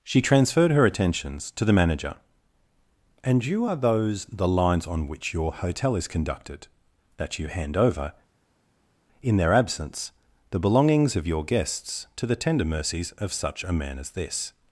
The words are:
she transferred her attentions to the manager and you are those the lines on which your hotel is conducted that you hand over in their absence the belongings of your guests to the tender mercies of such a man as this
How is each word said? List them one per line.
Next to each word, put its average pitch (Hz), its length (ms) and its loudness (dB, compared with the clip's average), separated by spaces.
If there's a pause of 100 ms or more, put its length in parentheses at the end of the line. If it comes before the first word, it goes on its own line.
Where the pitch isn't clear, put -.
she - 180 4
transferred 147 500 4
her 143 140 6
attentions 87 640 -2
to - 140 -4
the 107 80 4
manager 85 420 2 (1080)
and 127 220 2
you 208 200 -2
are 220 120 -2
those 110 520 0
the 92 200 -2
lines 90 400 2
on 80 220 -4
which - 240 -10
your 80 200 -2
hotel 98 440 -2
is 85 100 -4
conducted 73 640 -6 (480)
that 78 220 -8
you 78 100 -6
hand 78 280 -4
over 78 360 0 (1080)
in 117 160 2
their 85 160 4
absence - 580 -2 (400)
the 95 80 -2
belongings 139 560 4
of 82 120 -2
your 78 180 -2
guests - 600 -4 (100)
to 123 100 -4
the 120 80 0
tender 151 300 0
mercies 80 480 -4
of 98 200 -6
such - 300 -6
a 90 100 -4
man 69 240 -2
as 69 140 -12
this - 420 -8 (180)